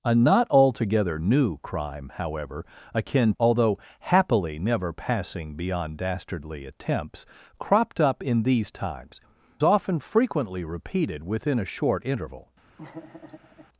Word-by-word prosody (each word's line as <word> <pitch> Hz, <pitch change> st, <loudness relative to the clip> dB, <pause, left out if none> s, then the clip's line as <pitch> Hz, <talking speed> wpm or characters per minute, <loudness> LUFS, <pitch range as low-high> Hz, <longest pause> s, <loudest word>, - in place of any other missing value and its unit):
A 120 Hz, -1 st, +3 dB
not 120 Hz, -, +6 dB
altogether 110 Hz, -10 st, +4 dB
new 120 Hz, -, +2 dB
crime, 75 Hz, -2 st, -7 dB
however, 75 Hz, -5 st, -6 dB, 0.3 s
akin 115 Hz, -6 st, +2 dB
although 115 Hz, -3 st, +3 dB, 0.2 s
happily 115 Hz, -, +2 dB
never 95 Hz, -3 st, -1 dB
passing 80 Hz, -2 st, -5 dB
beyond 85 Hz, -2 st, -4 dB
dastardly 80 Hz, -6 st, -6 dB
attempts, 65 Hz, -, -6 dB, 0.3 s
cropped 210 Hz, -2 st, +2 dB
up 140 Hz, -4 st, +2 dB
in 120 Hz, -4 st, +1 dB
these 120 Hz, -5 st, +1 dB
times, 70 Hz, -10 st, -9 dB, 0.4 s
often 185 Hz, -1 st, +3 dB
frequently 140 Hz, -, 0 dB
repeated 85 Hz, -, -4 dB
within 115 Hz, -, -1 dB
a 95 Hz, -, -4 dB
short -, -, -2 dB
interval. -, -, -6 dB
105 Hz, 115 wpm, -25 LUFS, 80-130 Hz, 0.4 s, not